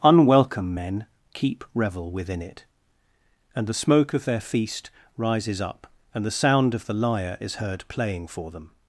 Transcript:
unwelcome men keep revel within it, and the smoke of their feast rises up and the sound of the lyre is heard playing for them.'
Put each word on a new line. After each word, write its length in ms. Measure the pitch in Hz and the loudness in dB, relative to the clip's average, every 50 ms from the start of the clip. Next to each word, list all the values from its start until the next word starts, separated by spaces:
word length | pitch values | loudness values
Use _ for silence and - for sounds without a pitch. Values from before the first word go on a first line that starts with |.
| - | 8
unwelcome 720 | 151 165 170 151 127 135 135 139 135 - 107 92 90 90 | 8 8 8 8 8 8 6 6 4 -2 -6 -4 -4 -6
men 320 | 87 87 92 95 104 113 _ _ _ _ _ _ | -6 -6 -6 -6 -6 -8 _ _ _ _ _ _
keep 300 | - - 135 - - - _ _ | -4 -4 -4 -4 -6 -14 _ _
revel 360 | 117 113 101 85 90 85 85 | -2 -2 -2 -2 -6 -10 -8
within 300 | 87 95 87 90 92 85 | -8 -8 -6 -6 -6 -8
it, 220 | 85 - - - _ _ _ _ _ _ _ _ _ _ _ _ _ _ _ _ _ _ _ | -8 -10 -16 -20 _ _ _ _ _ _ _ _ _ _ _ _ _ _ _ _ _ _ _
and 120 | 123 110 | -6 -4
the 60 | 104 110 | -4 -4
smoke 400 | - - 156 147 151 143 - - | -2 2 4 4 4 4 2 -2
of 120 | 135 - | -4 -2
their 140 | 127 120 110 | -2 -4 -4
feast 500 | - - - 117 110 107 - - - - _ _ _ _ _ | -4 -2 -2 -2 -2 -2 -6 -14 -14 -16 _ _ _ _ _
rises 420 | - 113 113 113 110 107 110 101 92 | -4 -2 -2 -2 -2 -2 -4 -6 -4
up 280 | 98 90 - _ - _ _ _ _ _ _ | -6 -8 -8 _ -20 _ _ _ _ _ _
and 120 | 120 104 | -6 -4
the 60 | 110 | -4
sound 420 | - - - 139 135 135 131 127 113 | -2 2 2 4 4 4 4 2 0
of 120 | 107 - | -2 -6
the 80 | - 107 | -6 -4
lyre 440 | 107 117 120 117 101 92 90 92 - | -2 -2 -2 -2 -2 -4 -6 -8 -8
is 160 | 107 101 - | -10 -12 -8
heard 280 | - 113 101 95 92 - | -8 -8 -8 -8 -8 -12
playing 380 | _ - 139 117 104 95 87 85 | _ -8 -6 -4 -4 -4 -6 -8
for 240 | 80 - - 82 80 | -10 -10 -12 -12 -10
them.' 220 | 85 82 80 78 _ _ _ | -12 -16 -18 -18 _ _ _